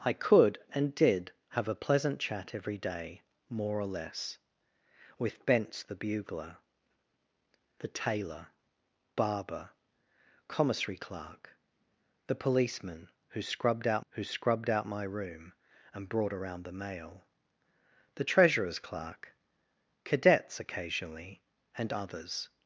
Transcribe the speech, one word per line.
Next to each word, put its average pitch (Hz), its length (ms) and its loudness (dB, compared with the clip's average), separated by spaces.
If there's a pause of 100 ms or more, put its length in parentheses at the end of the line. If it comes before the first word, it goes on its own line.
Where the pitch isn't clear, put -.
I 123 100 2
could 127 440 8 (160)
and 143 220 0
did 98 360 4 (180)
have 110 180 0
a 107 80 -2
pleasant 143 440 0
chat - 360 -6
every 104 220 -6
day, 87 440 -8 (300)
more 104 280 -2
or 101 60 -2
less, 87 540 -8 (800)
with - 260 -4
"Bentz 117 380 2
the - 140 -10
bugler," 95 600 -6 (1200)
the - 100 -6
tailor, 90 580 -4 (680)
barber, 101 560 -2 (760)
commissary 120 480 0
clerk, 85 600 -14 (680)
the 131 80 0
policeman 113 760 0 (200)
who 107 120 -6
scrubbed 113 440 0
out 110 260 2
who 107 120 -6
scrubbed 113 440 0
out 107 200 2
my 104 160 -4
room 90 500 -8 (400)
and 98 160 -10
brought 107 240 0
around 92 300 -6
the 90 80 -10
mail, 92 540 -10 (880)
the 139 80 -2
treasurer's 139 560 6
clerk, - 560 -10 (680)
cadets - 560 4
occasionally, 87 840 -10 (340)
and 113 160 -2
others. 95 560 -8 (160)